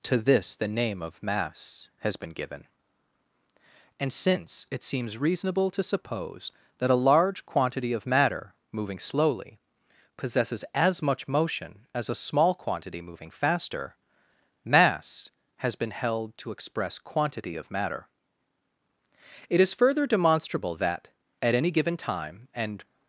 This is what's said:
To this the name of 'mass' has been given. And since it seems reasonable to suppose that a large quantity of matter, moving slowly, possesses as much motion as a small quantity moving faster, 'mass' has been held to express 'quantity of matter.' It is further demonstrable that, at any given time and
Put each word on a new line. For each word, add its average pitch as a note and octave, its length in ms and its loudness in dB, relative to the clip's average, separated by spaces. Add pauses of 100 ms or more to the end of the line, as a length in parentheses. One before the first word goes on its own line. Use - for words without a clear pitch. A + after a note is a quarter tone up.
To - 140 2
this A2+ 380 4
the G#2+ 120 -2
name G#2+ 340 -2
of E2 200 -8
'mass' G2+ 680 -4 (120)
has G#2+ 180 -2
been E2+ 140 -10
given. D2 340 -10 (1300)
And C3+ 120 -2
since - 600 0
it C3+ 120 -6
seems A#2 360 -4
reasonable F#3 520 0
to F#3+ 120 -2
suppose F2+ 680 -6 (280)
that B2+ 100 0
a B2+ 160 4
large E3+ 400 4
quantity B2 480 0
of A2+ 140 -4
matter, B2 480 0 (160)
moving G2+ 260 -4
slowly, C#3 600 0 (580)
possesses A#2+ 560 -2
as E3+ 300 2
much C#3+ 240 -2
motion C#3 680 -4
as A#2+ 160 -4
a A#2+ 60 -2
small E3 400 2
quantity E2+ 440 -6
moving E2+ 300 -12
faster, C#3+ 680 -2 (720)
'mass' D3 640 4 (280)
has B2 180 -2
been A2+ 160 -4
held A2+ 480 -4
to A#2 120 -10
express - 460 -6
'quantity - 580 -4
of D#2+ 160 -10
matter.' F#2+ 380 -4 (1400)
It F3 100 6
is F#3 140 6
further C#4 320 4
demonstrable D#3+ 680 2
that, F2 340 -2 (320)
at A#2+ 120 4
any C#3 160 2
given D#3+ 280 0
time F2+ 560 -6
and G#2+ 300 -6 (240)